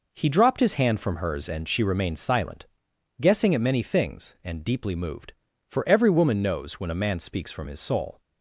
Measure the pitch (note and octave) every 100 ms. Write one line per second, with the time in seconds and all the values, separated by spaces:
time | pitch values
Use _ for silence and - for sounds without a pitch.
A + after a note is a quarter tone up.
0 | _ - D3+ D3 A#3+ B3+ A#3+ - B2+ G#2+
1 | G#2 E2+ E2+ D2 C#2+ D#2+ D#2+ - G2+ F#2+
2 | F#2 D#2 - B2 F2 - - _ _ _
3 | _ - D3+ G#3 G#3 C#3 A#2+ C3 - F#3+
4 | F2+ G1+ - _ F2 E2+ D#2 B2+ G#2 E2+
5 | F2 - - _ _ _ _ C3+ - G#3
6 | A3+ E3 D#3+ G#2 G2 D#2 D2+ - F2 E2
7 | G#2 F2 - - D#2 - D2 C#2 - A#2
8 | D2+ - _ _